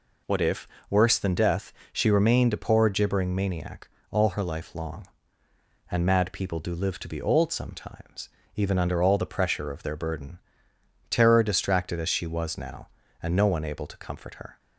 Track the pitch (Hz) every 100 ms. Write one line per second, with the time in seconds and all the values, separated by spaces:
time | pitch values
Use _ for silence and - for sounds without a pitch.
0 | _ _ - 98 82 95 - - - 101
1 | 113 - 98 90 107 87 - - - -
2 | 113 101 107 123 123 107 - 110 110 101
3 | 101 98 90 92 98 85 78 78 - _
4 | _ 107 107 - 90 80 - 85 80 80
5 | - _ _ _ _ _ _ _ _ 87
6 | 90 92 87 - 92 82 87 85 95 90
7 | 85 76 76 139 165 - - - - -
8 | - - - _ _ - 98 92 90 87
9 | 90 98 90 - 90 - 73 71 76 76
10 | 80 80 71 90 _ _ _ _ _ _
11 | _ - 113 117 107 98 - 92 - 85
12 | 80 - 85 82 82 - 65 65 - _
13 | _ _ 85 90 104 85 78 76 76 -
14 | - 71 - - - - _